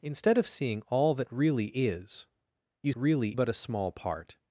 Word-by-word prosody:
Instead 180 - +3
of 235 - +2
seeing 110 -6 -3
all 140 +5 +4
that 130 -3 -4
really 130 -3 +2
is, 105 -6 -3 0.6
you 145 - +1
really 130 -3 +2
but 120 +1 +1
a - - -4
small 100 -6 -3
part." - - -7
130 Hz, 175 wpm, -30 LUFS, 110-145 Hz, 0.6 s, all